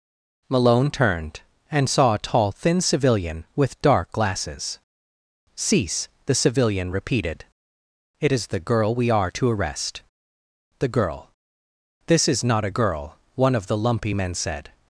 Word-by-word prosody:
Malone 125 +1 +4
turned, 90 - -1 0.3
and 145 -4 +1
saw 120 -1 +4
a - - -1
tall, 105 -2 +1
thin 170 - +1
civilian 105 - +1
with 140 -3 0
dark 125 - +3
glasses. 110 -4 -3 0.8
"Cease," - - +1 0.2
the 135 - +2
civilian 115 -10 +2
repeated. 95 +2 -3 0.7
"It 150 -3 +1
is 120 -7 0
the 100 - -4
girl 115 -2 +1
we 120 -1 0
are 105 -5 +2
to 125 - 0
arrest! 100 -4 -3 0.8
The - - 0
girl!" - - -3 0.8
"This 165 -2 +5
is 130 -8 +1
not 110 -3 +1
a 100 - -2
girl," 80 - -3 0.2
one 130 0 +3
of 105 -6 -2
the 110 - -1
lumpy 110 -2 -1
men 95 -3 -3
said. - - -5
115 Hz, 145 wpm, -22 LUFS, 95-130 Hz, 0.8 s, This